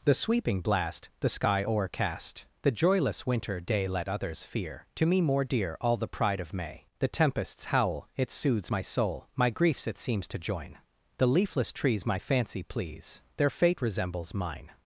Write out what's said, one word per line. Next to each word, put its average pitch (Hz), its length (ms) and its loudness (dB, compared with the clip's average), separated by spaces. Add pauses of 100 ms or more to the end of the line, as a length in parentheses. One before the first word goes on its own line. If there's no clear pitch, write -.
"The 139 120 6
sweeping 220 460 2
blast, 90 480 0 (100)
the 131 100 2
sky 101 340 4
o'ercast," 98 840 -2 (180)
The 139 80 4
joyless 160 560 2
winter 110 320 0
day 95 300 0
Let 92 180 -2
others 95 380 -4
fear, 87 500 -6
to 160 100 2
me 180 160 4
more 139 220 2
dear 104 380 0
all 120 160 2
the 107 100 -2
pride 101 320 0
of 87 140 -6
May: 80 340 -6 (140)
The 151 80 0
tempest's - 560 0
howl, 104 500 0
it - 160 -2
soothes 113 420 0
my 98 120 0
soul, - 540 -2
My 123 140 4
griefs 160 380 0
it 107 80 -4
seems 107 320 -2
to 101 100 -6
join; 85 380 -4 (400)
The 131 100 4
leafless 143 460 2
trees 117 340 0
my 98 120 0
fancy 117 440 -2
please, - 600 -8 (160)
Their 143 100 4
fate 175 320 2
resembles 90 540 -2
mine! 78 360 -4 (240)